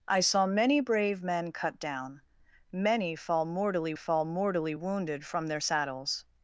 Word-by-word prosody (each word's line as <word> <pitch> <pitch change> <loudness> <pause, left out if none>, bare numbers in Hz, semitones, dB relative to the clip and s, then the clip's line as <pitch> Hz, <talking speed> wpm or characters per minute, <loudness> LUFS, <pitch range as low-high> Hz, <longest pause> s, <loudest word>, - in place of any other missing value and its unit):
I 195 - +4
saw 195 +1 +6
many 235 +9 +4
brave 210 -6 +1
men 170 -2 -2
cut 165 0 -4
down, 135 -2 -7 0.5
many 190 -2 +1
fall 160 0 0
mortally 175 -2 -1
fall 155 0 0
mortally 170 -2 -1
wounded 165 -3 -4
from 170 -2 -3
their 150 -1 -3
saddles. 140 -3 -1
170 Hz, 150 wpm, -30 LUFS, 155-195 Hz, 0.5 s, saw